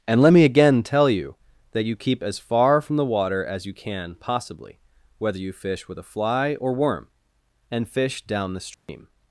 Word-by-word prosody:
And 115 +2 +4
let 160 +4 +9
me 175 -2 +10
again 145 -3 +6
tell 145 +2 +3
you, 100 -7 -3 0.4
that 110 -1 -1
you 115 0 -3
keep 130 +5 -3
as 100 0 -5
far 125 +8 +3
from 150 0 -4
the 145 - +1
water 95 -5 -1
as 95 -1 -8
you 100 - -10
can 90 -4 -10
possibly, 125 0 -7 0.4
whether 105 -3 -3
you 95 0 -9
fish 95 -1 -8
with - - -13
a - - -13
fly 125 +7 -2
or 130 -1 -3
worm; 145 +3 -2 0.6
and 115 -1 -4
fish 130 0 -3
down 100 -3 -5
the - - -9
stream. - - -16
115 Hz, 200 wpm, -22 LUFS, 100-135 Hz, 0.6 s, me